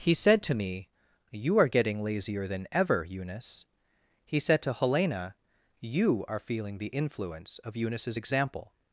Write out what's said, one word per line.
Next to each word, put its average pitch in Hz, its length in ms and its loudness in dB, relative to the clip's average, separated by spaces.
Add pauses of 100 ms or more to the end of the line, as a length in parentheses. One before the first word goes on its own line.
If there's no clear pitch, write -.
"He 170 120 6
said 208 280 8
to 143 120 0
me: 95 340 -4 (400)
'You 143 300 0
are 165 80 6
getting 110 340 2
lazier 104 460 -2
than 95 240 -6
ever, 151 340 0
Eunice.' 92 640 -6 (580)
He 151 140 -2
said 156 240 4
to 135 100 -2
Helena: 127 600 0 (440)
'You 123 480 0
are 107 120 -4
feeling 104 400 -6
the 104 80 -6
influence 101 720 -6
of 110 180 -10
Eunice's 113 400 -2
example. 135 580 -2 (200)